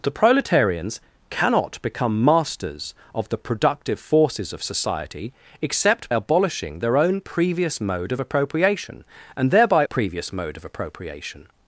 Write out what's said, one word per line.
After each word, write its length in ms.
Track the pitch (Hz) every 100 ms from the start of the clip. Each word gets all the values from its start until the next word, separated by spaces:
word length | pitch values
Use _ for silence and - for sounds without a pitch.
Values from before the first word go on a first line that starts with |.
The 80 | -
proletarians 880 | - 226 269 - 156 107 85 90 - _ _ _
cannot 520 | - 104 226 95 -
become 420 | 117 - 120 107
masters 720 | 127 165 151 - 85 76 - - -
of 140 | - 110
the 80 | 110
productive 640 | - 113 147 147 - 104
forces 520 | - 156 156 - 92
of 100 | 85
society, 720 | - - - 82 76 76 110 _ - -
except 480 | 156 - 202 220 -
abolishing 680 | 117 - 160 190 - 80 80
their 160 | 117 131
own 240 | 175 196
previous 600 | - - 180 175 175 -
mode 320 | 101 90 92
of 100 | 123
appropriation, 840 | 131 147 139 160 185 208 - - - - - -
and 140 | 131
thereby 340 | 190 233 170
previous 500 | 147 - 101 85 -
mode 240 | 95 82 76
of 80 | 87
appropriation. 800 | - 82 - 85 73 - 73 71 _